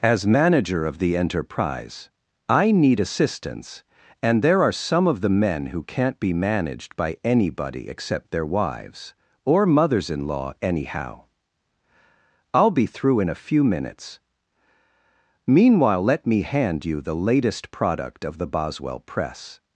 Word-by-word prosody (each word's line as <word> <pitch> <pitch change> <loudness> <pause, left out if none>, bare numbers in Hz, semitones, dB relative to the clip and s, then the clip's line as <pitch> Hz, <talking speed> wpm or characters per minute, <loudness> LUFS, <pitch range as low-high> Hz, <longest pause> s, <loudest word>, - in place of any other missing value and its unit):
As 115 -3 +3
manager 110 - +3
of 80 - -5
the 90 -2 0
enterprise 90 -1 -4 0.4
I 205 +5 +5
need 140 - +5
assistance, 100 - -4 0.4
and 115 -1 +2
there 180 +5 +5
are - - +4
some 175 +2 +1
of 145 - 0
the 105 - +1
men 95 -8 +1
who - - -8
can't 130 0 -3
be 95 -4 -1
managed 85 - -3
by 80 -2 -4
anybody 80 - -1
except - - -7
their 80 -1 -2
wives, 85 -5 -5 0.3
or 185 +9 +4
mothers 150 - +3
in 70 -3 -5
law, 70 -2 -6
anyhow. 85 -6 -5 1.3
I'll - - +5
be - - +1
through 135 -4 +1
in 95 -4 0
a 80 - -7
few 150 -1 +2
minutes. 70 - -3 1.3
Meanwhile 170 - +6
let 135 - +1
me 110 -3 +2
hand 95 - -2
you 80 -3 -4
the 80 +3 -6
latest 115 +6 0
product - - -4
of - - -9
the - - -4
Boswell 70 -5 -6
press." - - -8
100 Hz, 145 wpm, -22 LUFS, -, 1.3 s, Meanwhile